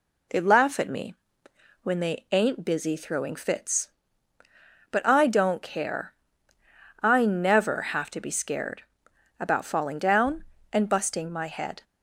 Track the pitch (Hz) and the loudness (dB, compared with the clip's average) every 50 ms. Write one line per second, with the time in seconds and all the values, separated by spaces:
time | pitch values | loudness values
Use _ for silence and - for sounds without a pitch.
0 | _ _ _ _ _ _ - 185 175 196 202 240 262 285 277 - - - 135 - | _ _ _ _ _ _ -4 -2 4 6 6 6 6 4 0 -4 -4 -4 -4 -8
1 | - - 175 _ _ _ _ _ _ - _ _ _ _ _ _ _ 190 180 175 | -8 -10 -14 _ _ _ _ _ _ -20 _ _ _ _ _ _ _ -4 -2 -2
2 | 175 170 160 - _ _ - 190 214 262 262 - 170 - 165 156 - 160 156 156 | -2 -2 -4 -6 _ _ 2 2 2 2 0 -2 -2 -2 -2 0 0 -2 -4 -4
3 | - - 160 143 139 151 160 - - - - - _ - - - - _ _ _ | -4 -4 -4 -4 -4 -4 -8 -6 -4 -4 -4 -4 _ -4 -4 -4 -4 _ _ _
4 | _ _ _ _ _ _ _ _ _ _ _ _ _ _ _ _ _ _ - 208 | _ _ _ _ _ _ _ _ _ _ _ _ _ _ _ _ _ _ -4 0
5 | - 220 262 285 302 269 214 208 190 190 180 156 - - - 165 147 - - - | 4 4 6 6 4 4 4 2 2 2 0 -2 -8 -10 -8 -6 -6 -4 -6 -8
6 | - - _ _ _ _ _ _ _ _ _ _ _ _ _ - - - _ - | -8 -12 _ _ _ _ _ _ _ _ _ _ _ _ _ -20 -20 -20 _ 0
7 | - 214 247 254 233 214 190 180 175 185 208 220 208 - 131 - - - - 151 | 2 4 4 6 4 2 2 2 4 4 4 4 4 2 -4 -4 -6 -4 -4 -4
8 | 147 - - 160 - 147 - - - - 147 143 - - - - - _ _ _ | -6 -6 -10 -10 -8 -6 -6 -6 -4 -4 -6 -6 -6 -8 -10 -12 -18 _ _ _
9 | _ _ _ _ _ _ _ _ - 190 - - - - - 165 151 143 151 151 | _ _ _ _ _ _ _ _ -2 -2 -2 -2 -2 -2 -2 -2 -2 -2 -4 -2
10 | 180 185 196 208 240 269 311 320 - - - _ _ _ - 214 214 208 202 196 | 2 2 4 4 2 2 -2 -6 -12 -18 -20 _ _ _ 0 0 2 2 0 0
11 | 196 - - 175 160 165 170 165 160 160 - - 151 147 - - _ _ _ _ | 0 -2 -4 -6 -6 -6 -6 -8 -8 -8 -8 -8 -8 -8 -8 -12 _ _ _ _